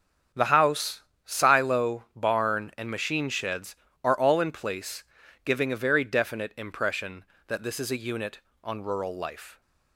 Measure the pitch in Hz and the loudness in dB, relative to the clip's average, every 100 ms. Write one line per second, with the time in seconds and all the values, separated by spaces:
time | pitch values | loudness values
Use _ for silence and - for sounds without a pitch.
0 | _ _ _ - 120 147 151 147 - - | _ _ _ -2 4 6 6 2 -6 -10
1 | _ _ - - 135 135 131 123 120 117 | _ _ -10 4 6 6 6 2 2 -4
2 | _ 110 110 113 110 107 104 - 113 110 | _ -2 2 2 2 0 -4 -10 -8 -6
3 | - 156 139 - 98 92 92 - _ _ | -4 -2 -2 -4 -4 -6 -8 -20 _ _
4 | 127 131 131 160 165 - 110 95 - - | 0 4 4 4 0 -4 -4 -4 -8 -14
5 | _ _ - _ - 127 135 120 131 147 | _ _ -20 _ -2 0 0 -2 2 2
6 | 123 120 117 113 107 - 107 - 107 - | 2 0 0 -4 -8 -8 -12 -4 -2 -2
7 | 98 92 _ _ _ 110 113 - 123 127 | -8 -12 _ _ _ -6 -6 -6 -6 -4
8 | 117 117 104 - _ _ 113 110 101 98 | -4 -6 -6 -10 _ _ -8 -6 -4 -2
9 | 92 90 82 73 - - _ _ _ | -2 -4 -8 -8 -20 -20 _ _ _